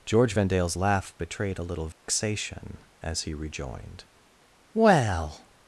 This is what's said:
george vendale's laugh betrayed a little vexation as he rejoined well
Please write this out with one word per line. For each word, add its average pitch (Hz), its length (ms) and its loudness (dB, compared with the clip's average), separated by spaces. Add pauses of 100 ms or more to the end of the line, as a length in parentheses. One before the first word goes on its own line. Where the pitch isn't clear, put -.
george 113 280 4
vendale's 92 460 2
laugh 98 420 0
betrayed 95 420 -6
a 87 40 -6
little 85 240 -6
vexation - 920 -6 (220)
as 80 220 -6
he 80 120 -6
rejoined 69 720 -10 (680)
well 113 800 4 (160)